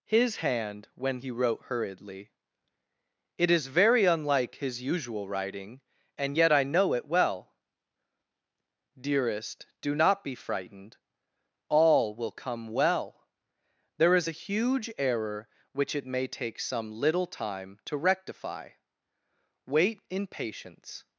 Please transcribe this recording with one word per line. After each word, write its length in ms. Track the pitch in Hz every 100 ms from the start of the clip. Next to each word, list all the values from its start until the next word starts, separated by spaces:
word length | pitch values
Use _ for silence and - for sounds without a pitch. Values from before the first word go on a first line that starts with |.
"His 340 | _ 220 247 -
hand 500 | 156 120 107 104 -
when 240 | - 131 127
he 140 | 131
wrote 340 | 120 123 113
hurriedly. 680 | - 120 104 98 101 95 104 _ _ _ _ _ _ _ _ _ _ -
It 140 | 170
is 160 | 170 135
very 380 | 139 208 247
unlike 500 | 190 165 147 139 123
his 260 | - 139 120
usual 480 | 127 170 123 107 98
writing, 520 | 98 98 98 98 131 _ _ _ -
and 200 | 139 143
yet 160 | 165
I 120 | 147
know 300 | 139 165 190
it 140 | 123 139
well." 460 | 175 147 92 - _ _ _ _ _ _ _ _ _ _ _ _ _ _ 131
"'Dearest 680 | 135 143 123 107 - - - _
do 140 | 147
not 280 | 147 165 196
be 120 | 143 127
frightened. 600 | - 101 92 98 101 - _ _ _ _ _ _ _
All 460 | 151 165 147 107
will 180 | 107 117
come 380 | - 135 117 113
well. 580 | 113 156 175 101 _ _ _ _ _ _ _ _ _
There 180 | 170
is 120 | 180
a 200 | 160 156
huge 460 | - 208 247 262 220 -
error 500 | 139 120 107 107 110 _ _
which 220 | 135 139
it 100 | 147
may 220 | 131 127 131
take 320 | - 120 -
some 320 | - 123 110
little 360 | 107 143 170 180
time 520 | - 107 95 95 101
to 120 | - 143
rectify. 720 | 170 190 - - 90 85 69 _ _ _ _ _ _ _ _ _
Wait 360 | - 147 190 220 _
in 180 | 190 202
patience. 760 | - 120 - 92 - - - _